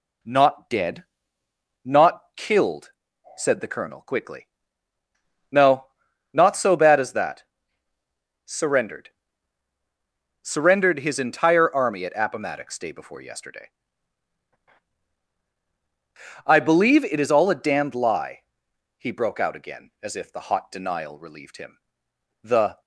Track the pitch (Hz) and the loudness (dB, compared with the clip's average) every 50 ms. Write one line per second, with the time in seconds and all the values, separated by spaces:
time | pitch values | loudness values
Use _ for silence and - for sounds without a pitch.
0 | _ _ _ _ _ 113 123 135 139 143 - - _ _ 120 104 87 85 - - | _ _ _ _ _ -2 2 4 4 4 2 -4 _ _ -4 -2 -2 -4 -6 -10
1 | _ _ _ _ _ _ _ _ _ _ _ _ _ _ _ _ _ 127 139 143 | _ _ _ _ _ _ _ _ _ _ _ _ _ _ _ _ _ 2 4 6
2 | 160 175 - - _ _ _ - - - 214 196 139 95 78 73 - - _ _ | 6 6 4 -2 _ _ _ -16 -4 0 2 2 2 0 -2 -8 -14 -20 _ _
3 | _ _ _ _ _ - - - - 135 113 98 - - - 120 98 78 67 - | _ _ _ _ _ -20 -16 -6 -2 -2 -2 -2 -4 -10 -8 -8 -8 -10 -12 -18
4 | _ - 135 110 - - 71 65 - _ _ _ _ _ _ _ _ _ _ _ | _ -6 -6 -6 -6 -8 -18 -18 -20 _ _ _ _ _ _ _ _ _ _ _
5 | _ _ _ _ _ _ _ _ _ _ - 143 139 135 131 131 - _ _ _ | _ _ _ _ _ _ _ _ _ _ 2 4 6 6 4 2 -4 _ _ _
6 | _ _ _ _ _ _ - 147 175 196 - - - - 180 151 156 156 147 139 | _ _ _ _ _ _ 2 4 4 4 2 0 0 0 4 6 6 6 6 4
7 | 131 120 - 110 92 76 67 - _ _ _ _ _ _ _ _ _ _ _ _ | 2 -4 -4 -6 -6 -6 -8 -14 _ _ _ _ _ _ _ _ _ _ _ _
8 | _ _ _ _ _ _ _ _ _ - - - 165 147 139 131 117 98 80 - | _ _ _ _ _ _ _ _ _ -14 -8 -6 -4 0 0 0 0 -2 -12 -18
9 | _ - _ _ _ _ _ _ _ _ _ _ _ _ _ _ _ _ _ _ | _ -20 _ _ _ _ _ _ _ _ _ _ _ _ _ _ _ _ _ _
10 | _ _ _ _ _ _ _ _ _ - - 156 143 175 190 202 185 185 170 139 | _ _ _ _ _ _ _ _ _ -8 -6 2 4 4 4 4 2 0 0 0
11 | 127 156 135 131 131 120 - - - 165 175 170 165 165 - 139 127 120 104 92 | -4 -6 -4 -4 -6 -8 -4 0 0 2 4 4 2 0 0 -2 -2 -2 -4 -6
12 | 90 87 - 104 110 104 - 107 107 87 76 73 - - - - - 82 73 - | -10 -8 -4 -4 -4 -4 -6 -10 -10 -10 -12 -12 -14 -16 -16 -12 -12 -14 -14 -14
13 | 76 - - 65 65 62 58 - - 67 - - - _ _ _ _ _ _ _ | -20 -18 -18 -18 -16 -16 -18 -16 -18 -18 -20 -20 -20 _ _ _ _ _ _ _
14 | _ _ _ _ _ _ _ _ _ _ _ _ _ _ _ _ _ _ _ _ | _ _ _ _ _ _ _ _ _ _ _ _ _ _ _ _ _ _ _ _
15 | _ _ _ _ _ _ _ _ _ _ _ _ _ _ _ _ _ _ _ _ | _ _ _ _ _ _ _ _ _ _ _ _ _ _ _ _ _ _ _ _
16 | _ _ _ _ - - - - _ - 156 156 135 156 160 170 202 240 285 302 | _ _ _ _ -20 -20 -20 -12 _ 4 4 4 4 4 4 4 4 4 4 4
17 | - - 156 147 143 131 151 143 170 196 175 131 - 151 139 143 147 143 120 123 | 2 0 -2 -2 0 2 4 4 4 2 0 -2 -2 -2 0 0 -2 -4 -4 -2
18 | 120 117 104 85 71 65 64 _ _ _ _ _ _ _ _ _ _ _ _ _ | 0 0 0 0 -4 -8 -14 _ _ _ _ _ _ _ _ _ _ _ _ _
19 | - 127 101 - 120 104 - - 101 82 73 76 - - 67 60 64 _ _ _ | -10 -10 -6 -4 -4 -4 -2 -2 -4 -4 -4 -8 -16 -16 -16 -16 -18 _ _ _
20 | - 104 101 98 - _ _ 92 - - 104 92 - _ - 95 92 92 87 82 | -14 -12 -10 -10 -12 _ _ -16 -6 -4 -4 -4 -4 _ -16 -10 -8 -6 -6 -6
21 | 78 73 73 73 80 80 76 78 71 - - - 82 - _ _ _ _ _ _ | -8 -10 -14 -18 -20 -20 -20 -20 -20 -20 -20 -20 -20 -20 _ _ _ _ _ _
22 | _ _ _ _ _ _ _ _ _ 107 120 113 107 95 - _ _ | _ _ _ _ _ _ _ _ _ 0 0 0 0 0 -4 _ _